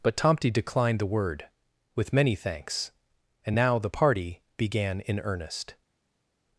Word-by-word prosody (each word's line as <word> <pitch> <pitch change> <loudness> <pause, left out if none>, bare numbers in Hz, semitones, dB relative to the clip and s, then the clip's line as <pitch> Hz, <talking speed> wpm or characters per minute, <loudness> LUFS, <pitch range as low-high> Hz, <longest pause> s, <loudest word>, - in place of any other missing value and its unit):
But 115 - +2
Tomty 155 -4 +4
declined 115 0 +1
the 105 - 0
word, 95 -7 -2 0.5
with - - -2
many 135 -4 +5
thanks; 90 - -4 0.5
and 110 - -1
now 120 +1 +4
the 105 -1 -3
"party" 95 - +1
began 100 -3 -1
in 105 -1 -3
earnest. 90 -6 -6
110 Hz, 135 wpm, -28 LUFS, 100-125 Hz, 0.5 s, many